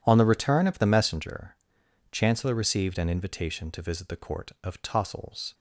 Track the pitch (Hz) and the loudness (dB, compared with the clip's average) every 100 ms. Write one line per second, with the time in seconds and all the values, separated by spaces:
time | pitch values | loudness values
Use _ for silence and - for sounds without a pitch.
0 | - 113 113 110 - 143 185 - 104 107 | 8 6 8 4 2 2 2 2 4 4
1 | - 80 - - - _ _ _ _ _ | 2 -4 -8 -12 -16 _ _ _ _ _
2 | _ - 110 117 135 113 107 104 95 87 | _ 0 0 2 -2 -2 0 0 -2 -2
3 | 85 87 92 - 82 - 80 82 82 85 | -2 -2 -4 -6 -6 -6 -10 -8 -8 -8
4 | 92 85 - 85 - - 92 - - 113 | -8 -12 -8 -8 -10 -10 -10 -10 -4 -2
5 | 98 98 - - - _ | -2 -10 -14 -14 -14 _